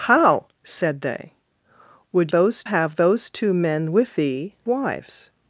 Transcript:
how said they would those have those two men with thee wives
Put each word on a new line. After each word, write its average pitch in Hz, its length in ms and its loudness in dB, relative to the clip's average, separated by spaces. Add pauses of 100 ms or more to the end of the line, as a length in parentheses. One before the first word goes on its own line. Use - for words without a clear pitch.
how 240 420 4 (160)
said 147 380 -4
they - 320 -8 (800)
would 175 200 2
those 185 340 2
have 160 320 -2
those 185 340 2
two 208 240 -2
men 160 380 0
with 233 240 0
thee 143 380 -2 (120)
wives 240 640 -6 (180)